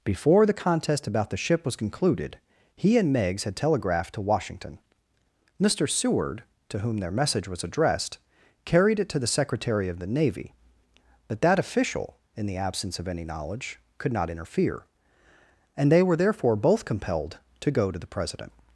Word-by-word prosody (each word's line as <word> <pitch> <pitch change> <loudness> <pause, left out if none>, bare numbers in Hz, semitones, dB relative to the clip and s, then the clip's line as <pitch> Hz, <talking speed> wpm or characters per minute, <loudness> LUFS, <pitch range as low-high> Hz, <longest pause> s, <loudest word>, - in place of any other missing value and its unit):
Before 155 - +5
the 210 - +4
contest 155 -6 0
about 110 -5 -1
the 95 - -5
ship 170 - +1
was 130 -3 -3
concluded, 105 -3 -1 0.4
he 200 +8 +4
and 170 -12 +3
Meigs 100 -5 0
had 105 -3 -6
telegraphed 95 - 0
to 110 - -6
Washington. 105 +1 -3 0.8
Mister 205 +2 +3
Seward, 235 - 0 0.3
to - - -5
whom 115 -2 -3
their 100 - -5
message 130 -9 0
was 90 -2 -7
addressed, - - 0 0.5
carried 195 +6 +5
it 200 - -1
to 150 - -1
the 120 - -3
Secretary 110 -7 0
of 90 0 -8
the 90 - -9
Navy, 130 - -1 0.7
but 110 - -7
that 175 +3 +5
official, 250 +8 -2 0.2
in 105 -2 -5
the 95 -2 -6
absence 95 -1 -4
of 90 - -9
any 85 -2 -6
knowledge, 80 -2 -8 0.2
could - - -2
not 85 0 -2
interfere, 85 0 -3 0.9
and 145 +2 +4
they 170 +2 +9
were 180 -3 +4
therefore 180 - +2
both 205 - +3
compelled 105 -3 -5 0.2
to 150 - 0
go 120 -9 +1
to 90 - -9
the - - -13
President. - - -7
115 Hz, 175 wpm, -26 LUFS, -, 0.9 s, they